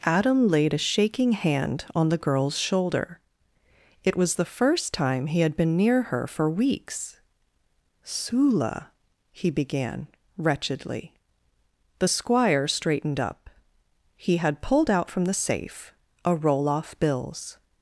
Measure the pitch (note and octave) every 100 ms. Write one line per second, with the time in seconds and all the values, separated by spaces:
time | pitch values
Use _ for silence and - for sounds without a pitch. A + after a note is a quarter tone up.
0 | - E3+ C4 C4 A#3 D#3 D3+ D3 - -
1 | G#3 - B3 G#3+ E3+ C#3+ C#3 B2+ - E3
2 | D#3+ E3 D3+ C3+ C#3 - - F#3+ F3+ D3
3 | - E3+ _ _ _ _ _ _ _ _
4 | F#3+ F#3 F3+ - E3+ - B3+ E4+ - -
5 | C3+ C3 D3 E3+ D#3+ D#3 E3 E3+ G#3+ B3+
6 | A#3+ B2 B2 - D#3 E3 C4+ - - -
7 | - - _ _ _ _ _ _ _ _
8 | - - - A#3+ C#4+ G3+ A2+ - - _
9 | _ _ _ - F3+ D3 C3+ C#3 B2 -
10 | D3 _ _ - D#3+ C#3 - C3+ - A#2
11 | - _ _ _ _ _ _ _ _ _
12 | F#3 - - B3 A#3 C#3 C#3+ - E3+ D3+
13 | D3+ C#3 A2+ - - _ _ _ _ _
14 | _ _ - E3+ D#3+ D3+ - C#4 D#4+ F#3
15 | - - F3+ G3 - F2 - - - _
16 | _ _ F3 E3+ D#3 C#3 D3 D3 - -
17 | D#3 B2+ B2+ - - - _ _